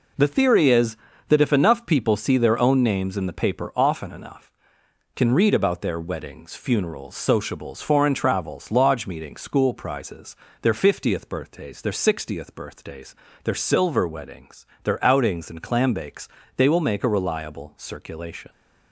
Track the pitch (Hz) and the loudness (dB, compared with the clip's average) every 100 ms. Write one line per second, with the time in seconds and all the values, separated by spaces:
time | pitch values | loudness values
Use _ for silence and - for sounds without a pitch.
0 | _ - 143 - 262 214 147 120 117 - | _ 0 2 4 4 6 6 4 2 -4
1 | - _ _ 147 147 139 175 226 - 147 | -20 _ _ 4 4 4 4 2 2 0
2 | 113 104 - 131 117 117 123 135 120 95 | 2 0 2 4 4 4 4 4 2 0
3 | 95 98 92 - 107 90 85 - 139 147 | -2 -2 -4 -2 -2 -2 -6 0 0 0
4 | 92 78 - - _ _ _ _ _ _ | -8 -10 -14 -18 _ _ _ _ _ _
5 | _ - 120 135 214 123 92 87 95 85 | _ -2 2 4 4 2 0 -2 -4 -4
6 | 85 82 76 73 78 - - 117 87 71 | -4 -6 -8 -14 -18 -12 -2 -2 -2 -8
7 | 67 - - 113 - 80 76 69 - 147 | -12 -8 0 0 -2 -8 -10 -12 0 2
8 | 147 135 135 98 78 69 - 117 135 131 | 2 0 0 -2 -4 -12 -2 2 4 2
9 | 98 82 78 64 - 139 131 - 87 73 | -4 -8 -8 -12 -2 0 0 -2 -8 -8
10 | - 78 - - - _ 117 107 196 185 | -10 -16 -18 -20 -20 _ 0 4 2 2
11 | 123 90 - 85 73 - 71 - 107 - | -2 -2 -4 -10 -10 -14 -14 -6 -6 0
12 | - - - 92 76 - 73 - - 69 | 0 -2 -6 -8 -8 -12 -14 -14 -16 -14
13 | 65 - - - - 98 - 147 185 127 | -18 -20 -20 -8 -6 -4 0 2 2 0
14 | 87 78 69 65 69 - _ _ - 101 | -2 -6 -12 -16 -20 -20 _ _ -4 2
15 | 123 135 117 87 - 82 - 120 131 92 | 4 4 2 -2 -8 -14 -4 0 0 -2
16 | 76 - - - _ - 135 170 147 101 | -6 -14 -20 -20 _ 0 2 4 0 0
17 | 117 104 90 80 78 76 73 _ - 76 | 0 0 0 -4 -8 -12 -16 _ -14 -14
18 | - 80 85 85 - _ _ _ _ | -12 -10 -10 -10 -18 _ _ _ _